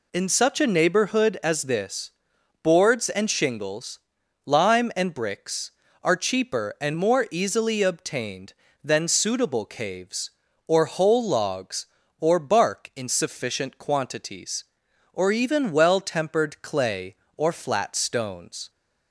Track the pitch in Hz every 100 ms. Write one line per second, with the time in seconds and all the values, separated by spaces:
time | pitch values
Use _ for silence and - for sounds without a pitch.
0 | _ 175 185 - 247 - 294 170 170 196
1 | 202 220 220 - 156 156 131 113 98 -
2 | - _ _ _ _ _ 160 165 208 240
3 | - 196 214 - 147 113 98 104 - -
4 | _ _ _ _ - 143 190 233 240 185
5 | 185 143 110 101 - - - _ _ _
6 | - 180 - 254 247 123 104 - 147 160
7 | 202 262 - 165 196 220 220 214 190 170
8 | - 139 110 92 95 _ _ _ 143 151
9 | 165 - 208 247 233 123 101 - 104 92
10 | 90 - - _ _ _ - 160 156 -
11 | 190 240 226 123 101 95 95 - - _
12 | _ _ 160 175 139 214 156 101 - -
13 | 127 - 151 - 123 - 135 _ - 143
14 | 123 117 - 98 87 - - _ _ _
15 | _ - 190 226 247 302 254 147 165 190
16 | - 165 156 165 156 - - 147 120 95
17 | 92 _ _ - 156 165 - 107 95 -
18 | - 123 107 90 85 - - _ _ _
19 | _